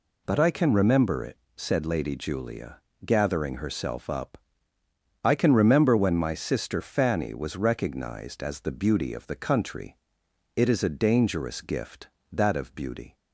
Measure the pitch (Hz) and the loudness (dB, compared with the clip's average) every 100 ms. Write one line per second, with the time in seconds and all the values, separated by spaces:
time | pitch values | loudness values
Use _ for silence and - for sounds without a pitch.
0 | _ _ - 101 165 - 160 101 101 135 | _ _ -2 2 2 2 2 6 6 4
1 | 107 69 57 - _ - - 87 78 82 | 4 0 -6 -12 _ -14 -2 -2 0 -2
2 | 71 71 - 67 60 57 58 - _ _ | -2 -4 -6 -6 -6 -12 -14 -18 _ _
3 | 95 110 101 87 73 65 76 - 73 62 | 0 2 2 0 -2 -6 -8 -6 -6 -6
4 | - 71 65 - _ _ _ _ _ _ | -6 -8 -8 -16 _ _ _ _ _ _
5 | _ _ 117 147 165 120 107 139 139 113 | _ _ -2 2 4 6 6 6 6 4
6 | 95 87 80 80 - 123 - 90 - - | 2 2 -2 -6 -4 -4 -2 -6 -4 -2
7 | 127 98 58 57 76 92 107 117 90 67 | 0 0 -4 -6 -8 -2 -2 0 -4 -6
8 | 60 55 58 - 71 73 - 65 101 104 | -8 -10 -14 -10 -8 -6 -8 -2 2 2
9 | 67 57 - 76 - 131 - - 50 _ | 0 -8 -10 -10 0 0 0 -10 -14 _
10 | _ _ _ _ _ - 120 110 92 71 | _ _ _ _ _ 0 2 2 0 2
11 | 107 120 113 82 64 - - 67 - - | 2 4 2 0 -6 -10 -6 -6 -6 -16
12 | - _ _ - 104 76 64 - 67 60 | -20 _ _ -2 0 0 -6 -8 -10 -10
13 | 58 _ _ | -16 _ _